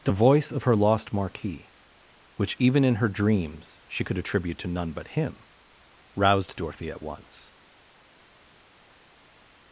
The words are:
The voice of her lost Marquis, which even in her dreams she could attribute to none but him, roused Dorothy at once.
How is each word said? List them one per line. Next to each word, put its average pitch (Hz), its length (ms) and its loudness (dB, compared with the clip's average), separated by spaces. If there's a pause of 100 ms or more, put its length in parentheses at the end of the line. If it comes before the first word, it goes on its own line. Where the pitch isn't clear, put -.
The 104 200 2
voice 143 280 6
of - 120 -6
her 123 120 4
lost 107 380 2
Marquis, 98 600 -6 (640)
which - 220 -4
even 127 260 4
in 127 120 4
her 110 120 0
dreams 95 800 -2
she - 180 -8
could 92 140 -4
attribute 87 420 -4
to - 80 -8
none 87 260 -4
but 76 160 -10
him, - 360 -6 (720)
roused 98 420 2
Dorothy 80 340 -8
at - 120 -12
once. - 500 -14 (2250)